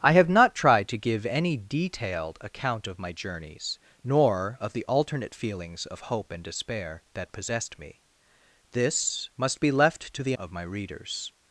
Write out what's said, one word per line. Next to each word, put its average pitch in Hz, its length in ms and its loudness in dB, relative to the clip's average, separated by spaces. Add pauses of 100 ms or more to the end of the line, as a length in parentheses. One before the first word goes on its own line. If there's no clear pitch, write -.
I 143 100 8
have 175 160 8
not 233 260 6
tried 113 320 6
to 117 100 -4
give 110 300 -2
any 160 300 0
detailed 101 840 -4
account - 460 -4
of 92 100 -10
my 90 140 -8
journeys, 82 680 -8 (260)
nor 120 560 4
of 110 140 -6
the 120 120 -4
alternate 139 500 -2
feelings 87 500 -8
of - 160 -14
hope 113 300 -6
and 87 120 -10
despair 85 600 -10 (100)
that 95 180 -10
possessed 113 460 -6
me. - 220 -18 (720)
This - 640 -2
must 131 220 -2
be 147 120 4
left 143 420 2
to 143 100 -8
the 131 140 -2
of 85 140 -12
my 87 100 -8
readers. 90 680 -10 (180)